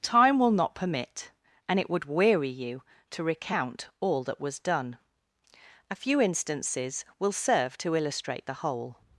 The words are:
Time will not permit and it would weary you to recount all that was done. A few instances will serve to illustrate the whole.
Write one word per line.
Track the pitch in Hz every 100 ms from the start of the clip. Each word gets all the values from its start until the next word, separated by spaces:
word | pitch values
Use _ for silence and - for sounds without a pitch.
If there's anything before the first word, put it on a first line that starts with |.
Time | - 240 254 277
will | 247
not | 208 -
permit | - 180 143 - - - _ _ _ -
and | 185
it | -
would | 170
weary | 143 151 208 190 135
you | 127 123 131 _ _ _
to | -
recount | 165 160 - 196 127 - - _
all | 196 143
that | 127 -
was | 143 -
done. | - 160 123 123 _ _ _ _ _ - - - _
A |
few | 196 262 285
instances | 208 170 - 147 - 135 127 - - _
will | 202
serve | 196 - 208 131 -
to | 175 160
illustrate | 151 - - 127 -
the |
whole. | 131 156 123 123 120 _